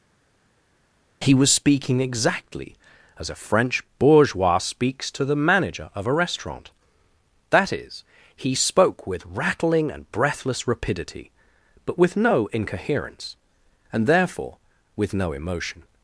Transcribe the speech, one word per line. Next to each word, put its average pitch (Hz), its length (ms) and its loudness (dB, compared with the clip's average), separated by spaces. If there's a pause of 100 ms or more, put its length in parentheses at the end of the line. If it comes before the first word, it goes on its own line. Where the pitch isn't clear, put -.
(1200)
He 139 120 6
was 135 180 6
speaking 135 500 2
exactly 123 760 -4 (400)
as 80 100 -8
a 78 60 -10
French 117 480 0 (160)
bourgeois 117 580 6
speaks - 540 -4
to - 160 -6
the 143 100 -2
manager 147 580 0
of 101 120 -6
a 127 80 0
restaurant. 151 560 -6 (800)
That 180 240 4
is, - 300 -14 (300)
he 131 200 -4
spoke - 520 2
with 92 200 -8
rattling 156 640 -2
and 73 220 -16
breathless 131 540 -4
rapidity, - 640 -6 (540)
but - 140 -6
with 175 180 4
no 202 380 2
incoherence, 110 840 -6 (560)
and 113 140 0
therefore 156 500 0 (400)
with 104 160 -2
no 92 220 -2
emotion. 80 480 -8 (220)